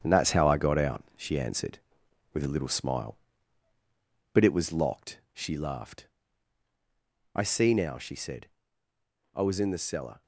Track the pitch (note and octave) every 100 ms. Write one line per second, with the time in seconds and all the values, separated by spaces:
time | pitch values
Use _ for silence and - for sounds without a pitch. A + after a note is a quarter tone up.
0 | - F2+ C#2 F2 D2+ D2 D2 D2 C#2+ A1+
1 | - - - D2 A#1+ - - - _ _
2 | _ _ _ D2+ C#2+ D2 C2+ - C2+ B1+
3 | G#1+ - _ _ _ _ _ _ _ _
4 | _ _ _ A2 G#2 D#2+ D#2+ E2 D2 A1+
5 | - - _ - - D2+ D2+ C2 G#1+ -
6 | - _ _ _ _ _ _ _ _ _
7 | _ _ _ - G2 - A#2 A2 E2 B1+
8 | - - - B1 - _ _ _ _ _
9 | _ _ _ - G2 F#2+ G2+ F2+ - D#2+
10 | A#1+ A1